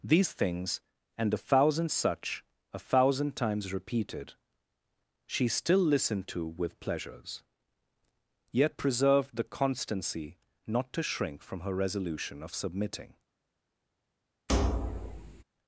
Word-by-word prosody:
These 175 +3 +5
things, 90 0 -1 0.4
and 110 -2 +1
a - - +3
thousand 150 +4 +4
such, - - 0 0.3
a - - -6
thousand 135 +2 +3
times 105 -5 -1
repeated, 110 +3 -4 0.9
she 125 - +1
still 170 - +4
listened 135 - +2
to 85 -2 -4
with 80 +2 -5
pleasures; - - -6 1.1
yet 140 +5 +3
preserved 140 0 +4
the 115 - 0
constancy 110 - -2 0.3
not 125 +4 -1
to 165 - 0
shrink 75 - -3
from 95 - -9
her 95 +2 -4
resolution 95 -6 -3
of - - -10
submitting. 100 +4 -4
115 Hz, 105 wpm, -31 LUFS, 95-140 Hz, 1.1 s, These